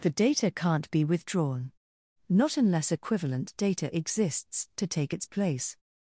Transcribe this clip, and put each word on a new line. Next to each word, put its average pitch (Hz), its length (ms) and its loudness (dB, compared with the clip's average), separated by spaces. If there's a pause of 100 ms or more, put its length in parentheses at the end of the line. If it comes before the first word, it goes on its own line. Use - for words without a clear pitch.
"The 185 80 2
data 226 400 2
can't 160 400 0
be 156 160 2
withdrawn! 147 680 -2 (540)
Not 233 300 4
unless 180 340 2
equivalent 156 640 -2
data 196 400 -2
exists - 720 -4 (100)
to 190 100 -2
take 151 260 -2
its - 140 -6
place." 170 500 -2 (280)